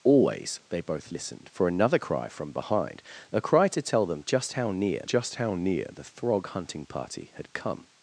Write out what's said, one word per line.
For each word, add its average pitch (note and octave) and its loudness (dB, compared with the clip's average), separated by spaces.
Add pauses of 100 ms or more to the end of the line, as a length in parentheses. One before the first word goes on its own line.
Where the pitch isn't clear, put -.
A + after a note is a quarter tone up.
Always F#2+ 4
they E2+ -2
both D#2+ -6
listened - -10
for F#2 2
another G#2+ 4
cry B1 -2
from D2+ -10
behind, - -2 (300)
a G#2 2
cry F3+ 6
to D3+ -2
tell G#2+ 2
them D2+ -4
just - 0
how A#2+ -2
near F#2+ 0
just - 0
how A2+ 0
near F2+ 0
the - -14
Throg G#2+ -2
hunting E2 -8
party - -10
had - -14
come. - -6 (140)